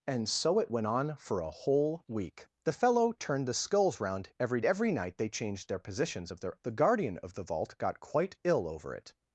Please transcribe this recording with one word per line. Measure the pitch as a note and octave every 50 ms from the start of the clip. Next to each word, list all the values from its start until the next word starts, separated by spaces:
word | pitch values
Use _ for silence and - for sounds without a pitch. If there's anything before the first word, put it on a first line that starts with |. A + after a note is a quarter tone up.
| _
"And | - C3+ A#2+ A2
so | G#2+ - - - D#3+ F3+
it | A3 - -
went | A2+ A#2 G#2+
on | G#2+ A2+ B2+ C#3 D3+ D3+
for | - - - A2+ F2+
a | E2 D#2
whole | E2 - - C#3+ C3+ C#3+ D3 D#3 D#3+ E3+ _
week. | - A2+ G#2+ F#2 D2+ _ - - _ _ _ _
The | D#3+ D3+
fellow | - - B3 A#3+ A#3+ A#3 A#3 A3+
turned | _ - - C#3+ C3+ C3+
the | B2 A#2
skulls | - - - G3+ G3+ G3+ F3+ B2 -
round | G#2 F#2+ F#2+ G2 G2 - _ _
every | B2+ A2+ B2 A#2+ G#2+
every | C#3 G3 F#3+ A#3 A3+
night | F3 A2+ F2+ F#2 - -
they | A2+ A2
changed | - - A#2+ G#2 G2 F#2+ - -
their | G2+
positions | F2+ _ - F#2+ G2 D#3+ E3+ - G2 F2 F2
of | F#2 -
their. | - F2+ - _
The | _ B2+
guardian | A2+ G#2+ D3 G3 B3 G#3+ F3+ A2 F2 -
of | - F#2
the | - -
vault | F2+ - E2 D#2+ G#2 - -
got | _ A2+ F#2+ E2+ -
quite | - - - D3 F3 - - _ _
ill | F3 E3 B2 F#2 D#2+
over | D#2+ D#2 - C#2 A#1
it. | G1+ _ - _ _ _ _